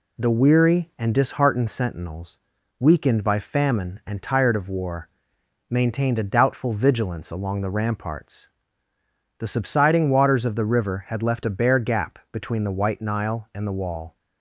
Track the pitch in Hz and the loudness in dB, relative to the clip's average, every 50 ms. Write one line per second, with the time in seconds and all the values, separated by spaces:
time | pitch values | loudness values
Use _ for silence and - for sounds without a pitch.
0 | _ _ _ - 113 120 117 113 131 143 156 160 165 165 170 175 165 _ _ - | _ _ _ -2 0 0 2 4 4 6 6 6 6 4 4 2 0 _ _ -2
1 | 117 117 107 135 135 - - - 143 139 98 123 120 107 - - 127 120 - - | -2 2 2 2 0 0 0 2 2 2 2 2 -2 -2 -2 -2 -4 -4 -4 -6
2 | 87 82 78 82 85 - - _ _ _ _ _ _ _ _ _ 123 147 175 160 | -8 -8 -8 -10 -12 -14 -16 _ _ _ _ _ _ _ _ _ 4 4 4 6
3 | - 139 117 110 98 107 104 104 - - - 143 143 139 127 104 90 90 92 104 | 4 2 0 2 2 0 0 0 -4 -2 -2 0 0 2 0 0 -2 -6 -8 -10
4 | _ - 107 95 - - 135 135 131 123 110 104 90 95 95 92 92 90 85 82 | _ -8 -8 -8 -4 -2 0 2 4 4 2 0 -2 -4 -4 -4 -4 -4 -6 -8
5 | - _ _ _ _ _ _ _ _ _ _ _ _ _ 123 123 123 120 113 135 | -10 _ _ _ _ _ _ _ _ _ _ _ _ _ 0 0 0 0 0 0
6 | 135 135 120 110 107 101 127 120 131 127 - - - 123 110 104 117 139 127 117 | 0 0 0 0 -2 0 2 2 2 2 0 -4 -6 -4 -2 2 2 2 2 2
7 | 110 92 85 82 78 - 85 92 98 98 98 101 98 95 92 104 110 117 113 - | -2 -2 -4 -6 -8 -8 -8 -6 -4 -4 -4 -4 -4 -4 -2 -2 -2 -2 -4 -4
8 | - 85 76 64 - - - - - _ _ _ _ _ _ _ _ _ _ _ | -6 -8 -8 -8 -12 -16 -18 -18 -20 _ _ _ _ _ _ _ _ _ _ _
9 | _ _ _ _ _ _ _ _ 113 110 - 120 104 - - 147 143 156 165 170 | _ _ _ _ _ _ _ _ -6 -4 -4 -4 -4 0 2 4 4 4 4 4
10 | 160 143 131 135 139 139 135 123 113 120 104 113 107 107 120 120 104 98 92 98 | 2 4 4 4 4 4 2 2 0 -2 -2 -2 0 2 0 0 0 0 -4 -6
11 | - - 113 101 110 117 117 - - 113 98 - 120 123 131 131 113 120 117 104 | -6 -8 -6 -2 -2 -2 -2 -2 -4 -6 -2 0 2 2 2 2 2 0 -2 -2
12 | 85 - _ - _ _ - 110 - - 117 110 104 101 95 92 101 110 110 - | -2 -4 _ -20 _ _ -10 -10 -6 -4 -2 -2 -2 -2 -2 0 0 -2 -2 -2
13 | 110 107 104 104 104 107 113 117 107 _ _ 104 104 104 95 95 95 90 85 80 | -4 -4 -2 -2 -2 -2 -4 -6 -8 _ _ -8 -6 -4 -4 -4 -4 -6 -6 -8
14 | 82 82 _ _ _ _ _ _ | -10 -12 _ _ _ _ _ _